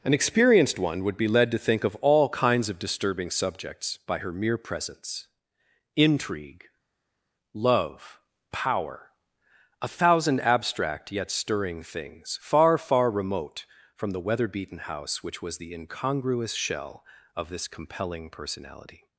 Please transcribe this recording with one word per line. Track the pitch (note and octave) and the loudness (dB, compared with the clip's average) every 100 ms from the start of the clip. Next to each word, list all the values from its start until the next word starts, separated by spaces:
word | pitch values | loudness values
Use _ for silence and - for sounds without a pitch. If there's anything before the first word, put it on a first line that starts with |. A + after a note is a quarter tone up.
An | - | 2
experienced | C#3+ - G#3+ B3 G#3+ C3+ - | 2 2 4 8 8 6 2
one | F2+ E2+ | -2 0
would | F#2+ G2 | -2 0
be | G#2+ | 4
led | A#2 A#2+ | 4 4
to | A#2 | 2
think | - A2 | 2 2
of | G#2+ - | 0 0
all | C#3 D3+ C#3 | 4 6 4
kinds | - B2+ A#2+ G#2+ | 2 2 2 0
of | F2+ | -4
disturbing | G2+ - G2+ F#2 F2 | -6 -2 -2 -2 -4
subjects | - F#2+ E2+ D2 - - - - | -2 -4 -4 -14 -10 -10 -10 -6
by | E2+ | -4
her | G2 | -4
mere | F2 A2 A#2 | -2 -2 -2
presence; | - E2 - - - - - _ _ _ _ _ _ | -4 -8 -8 -10 -12 -12 -14 _ _ _ _ _ _
intrigue, | - D#3 C#3+ - D#2+ D2 - - _ _ _ _ _ _ _ _ | 4 4 4 -2 -8 -10 -18 -20 _ _ _ _ _ _ _ _
love, | G#2+ A#2+ A#2 D#2 D2+ - - _ _ _ | 0 4 4 2 -6 -20 -20 _ _ _
power | - C3+ A2 D2+ B1+ - _ _ _ _ _ _ _ | -4 0 0 -2 -10 -18 _ _ _ _ _ _ _
a | B2 | -10
thousand | - F3 E3+ D#3 C3 | 2 4 4 4 2
abstract | A#2+ A#2+ - - E2 D2+ - | 4 2 0 -2 -2 -4 -6
yet | G2 F#2 | -6 -4
stirring | - - G#2 F#2+ E2 | -6 -2 -2 -2 -6
things, | D#2+ - C#2 D#2 - - | -8 -10 -10 -14 -12 -12
far, | - D3 E3 E3 | 0 4 4 2
far | - B2+ B2 | 2 2 4
remote | G2+ G2 F#2+ D2 - - _ _ _ | 0 -2 -4 -4 -12 -20 _ _ _
from | G#2 | -6
the | F#2 | -4
weather | F2+ A#2 A2+ | -2 -2 -2
beaten | G2 F#2 F2 | -4 -8 -10
house | - D2+ D2 - | -8 -8 -8 -8
which | E2+ - | -8 -8
was | F2 - | -10 -10
the | E2+ | -10
incongruous | E2+ D#2+ - C3 C#3 B2+ B2 A2+ | -12 -12 -6 -2 -2 -2 -2 -4
shell | - - D2+ C#2 - _ - _ | -6 -4 -6 -8 -16 _ -20 _
of | - E2+ | -10 -8
this | F2 - | -8 -10
compelling | - D#2+ - F#2 E2 D#2+ | -12 -14 -6 -6 -6 -10
personality. | - D2 - C#2 C#2 C#2 - _ | -12 -12 -12 -14 -18 -20 -20 _